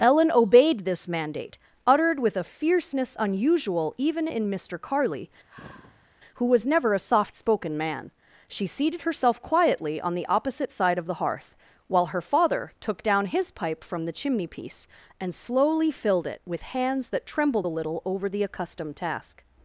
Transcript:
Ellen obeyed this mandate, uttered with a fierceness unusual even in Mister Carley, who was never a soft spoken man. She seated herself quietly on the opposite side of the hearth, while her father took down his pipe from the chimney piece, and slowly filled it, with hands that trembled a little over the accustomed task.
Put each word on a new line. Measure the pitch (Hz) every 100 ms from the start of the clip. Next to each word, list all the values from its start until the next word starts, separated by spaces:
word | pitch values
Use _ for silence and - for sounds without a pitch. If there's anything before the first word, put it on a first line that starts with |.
Ellen | 233 302 330
obeyed | 247 226 240 311 240
this | 185 180 -
mandate, | 170 156 139 - - _ _
uttered | - 285 330 285
with | 233
a | 185
fierceness | 170 - 311 359 - 269 254 -
unusual | 208 190 262 339 220 170 156 -
even | 285 320 320
in | 233 208
Mister | 190 - 175
Carley, | - 277 254 135 - _ _ - - - - _ _ _ -
who | -
was | 240 240 226
never | 320 220
a | 196
soft | - 226 202
spoken | - - 208 165 151
man. | 160 139 - _ _ _ _
She | -
seated | 190 - 302 330
herself | 330 302 247 220
quietly | - 330 330 - 156 151
on | 180
the | 175 -
opposite | 202 - - 277
side | - 180 175
of | 165
the | 165
hearth, | 151 - - _ _ _ _
while | 185 165
her | 175
father | - 294 339 147 135 _
took | - 196
down | 220 202 202
his | 185 -
pipe | - 165 160
from | - 170
the | 165
chimney | - 285 240 170
piece, | - - - - - - _
and | 185
slowly | 165 - 254 294 320 320
filled | - 214 185 156
it, | -
with | - 170
hands | - 254 254 269 247
that | - -
trembled | - 294 233
a | 180
little | 160 156 165
over | 190 190 196
the | 202
accustomed | 202 - 170 - 156 147
task. | 175 127 - - _ _